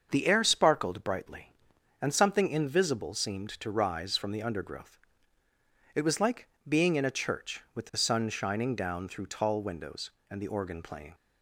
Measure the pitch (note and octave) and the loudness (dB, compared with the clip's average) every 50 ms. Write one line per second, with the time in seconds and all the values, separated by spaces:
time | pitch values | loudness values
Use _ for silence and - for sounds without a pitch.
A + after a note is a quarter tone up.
0 | _ _ - C#3+ C3+ D#3+ G3 A3+ A3 - - - F#3+ D#3+ D3 - - F2+ F2+ - | _ _ 0 2 4 4 4 4 4 2 4 6 6 6 6 6 0 -4 -4 -4
1 | - G#2 F#2+ F#2 - - - - - - _ _ _ _ _ _ _ _ _ _ | -2 -2 -2 -2 -4 -10 -16 -18 -18 -20 _ _ _ _ _ _ _ _ _ _
2 | - C#3 C#3+ - G#3 G3+ G3 G#3 G3 D3+ C3+ D#3 D3+ C3+ C3+ F3+ F#3+ D#3+ C3 G#2 | -2 0 4 4 4 6 6 2 0 2 2 0 0 2 4 2 4 4 0 -2
3 | F2 D2+ G#2 - - A2 G2 F#2+ G2 G#2+ - - - A2+ G2 A2 G#2 F#2 E2+ D#2+ | -2 -6 -4 -4 -4 -2 -4 -6 -6 -8 -10 -8 -8 -2 2 2 2 2 0 -4
4 | E2+ G2 G2 - - G2+ G#2 G#2+ G#2+ A#2+ A2 G2 E2+ - C#2+ C#2 - - - _ | -4 -4 -4 -2 -2 -4 -4 -2 -2 -2 -2 -2 -4 -6 -10 -12 -12 -18 -20 _
5 | _ _ _ _ _ _ _ _ _ _ _ _ _ _ _ _ _ _ _ D3+ | _ _ _ _ _ _ _ _ _ _ _ _ _ _ _ _ _ _ _ 0
6 | D3+ D#3+ D3 - G3 A#3+ A#3+ - - _ _ _ _ C#3 D3 D#3 E3+ F3+ E3 C#3+ | 0 2 2 2 2 0 0 -2 -10 _ _ _ _ 0 2 4 4 4 4 2
7 | C3+ C3 - - - - - - - - - - - _ _ A#2 - - - - | 2 0 -2 -2 -4 -4 -4 -4 -6 -12 -12 -12 -14 _ _ -8 -8 -4 -2 -2
8 | - - A#2+ A2+ A2+ A2 - - - G2 G2+ G#2+ A#2 C3 B2 G2+ F#2+ F2+ F2 F2 | 2 2 2 2 2 -2 -2 -2 -2 -2 0 0 0 -2 -2 -2 -2 -2 -2 -4
9 | F#2+ F#2 - - G2 - - - A2 G#2+ G#2+ G#2+ G2+ G2+ F2 D#2 D2+ C#2+ - - | -6 -8 -8 -10 -10 -10 -2 0 0 2 2 0 -2 -4 -6 -6 -10 -12 -10 -10
10 | - - _ _ _ _ G2 G2+ G2+ - G#2+ G2+ F#2+ F2 E2+ E2 E2 - - D2+ | -12 -12 _ _ _ _ -8 -8 -6 -4 -4 -4 -4 -4 -8 -10 -10 -12 -12 -12
11 | D2 D2+ E2 _ _ _ _ _ | -12 -16 -20 _ _ _ _ _